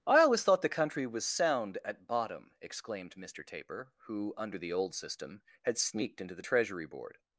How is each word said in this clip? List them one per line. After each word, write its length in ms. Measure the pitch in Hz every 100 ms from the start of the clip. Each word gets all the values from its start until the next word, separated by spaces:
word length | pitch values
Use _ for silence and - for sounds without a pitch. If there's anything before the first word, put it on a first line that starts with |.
| -
'I 140 | 294
always 220 | 311 226
thought 200 | - 185
the 60 | 156
country 360 | - 151 151
was 220 | 127 113 -
sound 500 | - 165 131 104 92
at 220 | - 107 90
bottom,' 460 | 117 110 82 55 _
exclaimed 560 | 85 - - 101 90
Mister 280 | 92 95 -
Taper, 500 | - 85 - 98 131 _ -
who, 260 | 104 104
under 220 | - 110 92
the 160 | 85
old 220 | 90 95
system, 480 | - 76 - 71 98 _ _
had 160 | - 117
sneaked 420 | - - 123 -
into 140 | 90
the 80 | 87
Treasury 460 | - 127 104 92
Board. 320 | 76 69 57 - _